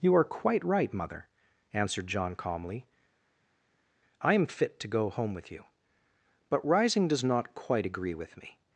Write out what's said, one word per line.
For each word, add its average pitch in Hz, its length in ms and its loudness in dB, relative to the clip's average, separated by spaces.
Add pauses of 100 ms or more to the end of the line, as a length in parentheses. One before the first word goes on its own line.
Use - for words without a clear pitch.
"You 180 120 6
are 170 80 8
quite - 420 0
right, 180 260 0
mother," 82 360 -8 (460)
answered 104 340 -2
John 92 260 -4
calmly; 87 540 -8 (1400)
"I 156 100 4
am 196 140 4
fit - 320 -4
to - 80 -10
go 107 240 0
home 107 240 -4
with 87 160 -12
you. - 140 -14 (840)
But 143 160 0
Rising 196 420 4
does 143 160 2
not 123 300 0
quite 110 320 -2
agree 92 300 -4
with 80 240 -12
me. - 180 -20 (180)